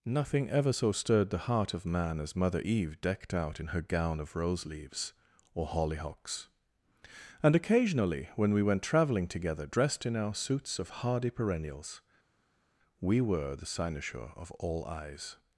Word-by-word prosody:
Nothing 140 +2 +1
ever 140 -1 +4
so 115 -3 +2
stirred 105 -1 +4
the 90 -2 -4
heart 110 -5 +1
of 85 - -5
man 85 -2 -1
as 75 +1 -7
Mother 90 0 +1
Eve 90 -5 -1
decked 95 +1 -3
out 85 -3 -2
in 80 0 -8
her 85 -1 -2
gown 85 -1 -1
of 75 +3 -10
rose 85 +2 -1
leaves, 75 -1 -6 0.4
or - - -2
hollyhocks; 80 -2 -4 0.9
and 155 +1 +8
occasionally 165 - +3
when 105 -1 +4
we 105 - +5
went 100 -2 +3
travelling 135 - +4
together 85 -4 -4
dressed 125 - +2
in 115 -1 0
our 105 -1 -2
suits 135 0 -1
of - - -7
hardy 120 0 +1
perennials, 80 - -4 1.0
we 105 +7 +3
were 80 - 0
the - - -14
cynosure 80 -4 -5
of - - -13
all 80 -1 -4
eyes. 75 -3 -9
90 Hz, 160 wpm, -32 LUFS, 80-120 Hz, 1.0 s, and